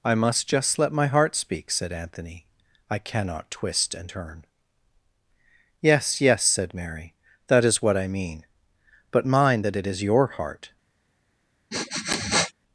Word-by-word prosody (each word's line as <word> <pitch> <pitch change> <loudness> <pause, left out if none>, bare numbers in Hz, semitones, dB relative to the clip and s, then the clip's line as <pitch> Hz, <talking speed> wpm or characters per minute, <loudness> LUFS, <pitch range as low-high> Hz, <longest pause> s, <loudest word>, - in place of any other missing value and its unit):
"I 115 -1 +2
must 115 +1 +1
just 140 +1 +1
let 150 - +2
my 145 -1 +1
heart 150 +2 +2
speak," - - -4
said 90 -1 -2
Anthony, 85 0 -13 0.4
"I - - -2
cannot 90 -7 -7
twist - - -1
and 85 +2 -14
turn." 85 -4 -13 1.4
"Yes, 150 -1 +3
yes," 125 -6 +5
said 90 -2 +3
Mary, 85 -2 -11 0.3
"that 125 -1 +5
is 110 -5 +4
what 105 -3 +2
I 95 0 -3
mean; 90 -5 -8 0.7
but - - +2
mind 130 -4 +3
that 105 -1 -3
it 100 0 -4
is 100 0 -5
your 110 +7 +4
heart." - - -10
100 Hz, 140 wpm, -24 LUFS, 85-130 Hz, 1.4 s, yes